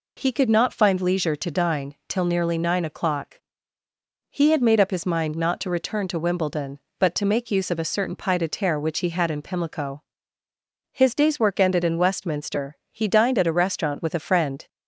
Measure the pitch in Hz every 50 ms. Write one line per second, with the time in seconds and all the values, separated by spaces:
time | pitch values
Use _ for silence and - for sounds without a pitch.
0 | _ _ _ - - 262 247 - 269 214 220 214 240 - - - 214 202 190 180
1 | 185 180 185 190 - 170 151 - - 170 143 185 175 170 156 143 139 139 - _
2 | _ _ - 190 180 175 175 175 170 170 170 165 165 170 180 185 170 156 _ -
3 | - 165 147 143 - _ - _ _ _ _ _ _ _ _ _ _ _ _ _
4 | _ _ _ _ _ _ _ - 285 302 311 294 247 226 220 214 196 - 190 175
5 | - 185 170 165 160 156 156 165 165 165 175 - - 185 175 170 - - - 214
6 | 196 180 - 165 156 175 175 165 165 151 147 151 143 135 139 - _ _ _ _
7 | 190 170 - - 208 196 208 240 240 - 208 190 185 - 180 165 160 - - -
8 | 190 - - - - 196 185 175 170 156 - - 202 180 156 147 147 160 - -
9 | - 170 165 180 175 160 151 147 - - 185 175 175 156 - - 147 139 139 147
10 | _ _ _ _ _ _ _ _ _ _ _ _ _ _ _ _ _ _ _ -
11 | 262 247 - - 294 311 294 - 233 202 - - 190 185 180 175 170 170 165 165
12 | 180 185 190 - _ 175 151 147 147 - - 147 139 139 - _ _ _ _ -
13 | 226 196 - 214 226 254 262 233 180 170 156 175 180 190 - - 175 151 143 -
14 | - 160 - 160 - - 190 175 160 143 135 139 - _ _ _ _